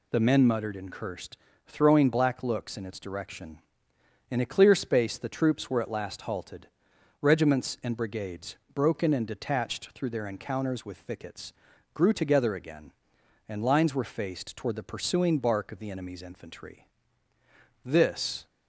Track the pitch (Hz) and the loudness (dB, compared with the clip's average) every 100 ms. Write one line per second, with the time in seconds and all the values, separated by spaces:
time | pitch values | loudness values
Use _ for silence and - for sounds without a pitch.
0 | _ 120 113 139 123 110 107 95 92 - | _ 2 4 6 6 4 -4 -8 -10 -8
1 | 104 90 - - _ _ _ - 151 151 | -10 -10 -14 -18 _ _ _ 4 6 8
2 | 135 117 127 - 127 107 - - 95 - | 6 4 0 0 -4 -4 -4 -10 -10 -10
3 | 101 98 98 - 82 78 _ _ _ _ | -8 -8 -8 -12 -14 -16 _ _ _ _
4 | _ _ _ 123 123 - 202 185 - 131 | _ _ _ -4 -2 6 6 6 4 2
5 | 113 - 117 - 156 151 - 127 101 107 | 2 -4 -10 0 0 0 -2 -4 -2 -6
6 | 101 - - 98 - 90 - _ _ _ | -6 -8 -6 -6 -6 -16 -18 _ _ _
7 | _ _ 143 156 151 135 - - 123 117 | _ _ 4 6 6 4 0 -8 -6 -4
8 | 113 110 98 87 - - _ - 147 160 | -4 -4 -6 -8 -14 -18 _ 0 0 2
9 | 165 139 110 107 - 135 113 - - - | 2 2 -2 -6 -2 -2 -2 -8 -12 -8
10 | 127 113 104 95 - 131 135 123 - 92 | -6 -6 -8 -10 -6 -4 -2 -6 -8 -14
11 | - 110 90 - - _ _ _ _ - | -10 -10 -10 -14 -16 _ _ _ _ 0
12 | 185 214 143 143 120 92 82 78 76 _ | 2 2 2 2 2 -4 -10 -16 -18 _
13 | _ _ _ _ - 104 120 147 160 131 | _ _ _ _ -10 -4 2 2 2 0
14 | 117 - 98 90 - - 123 107 - 110 | -6 -6 -6 -8 -14 -6 -6 -6 -10 -8
15 | - 175 180 156 120 107 - 95 107 95 | -2 0 2 2 2 0 -4 -12 -10 -8
16 | 90 90 90 87 82 - 85 85 _ _ | -10 -12 -14 -16 -16 -16 -18 -20 _ _
17 | _ _ _ _ _ _ _ _ 123 156 | _ _ _ _ _ _ _ _ 0 4
18 | 123 - - - - _ | 4 0 -8 -8 -16 _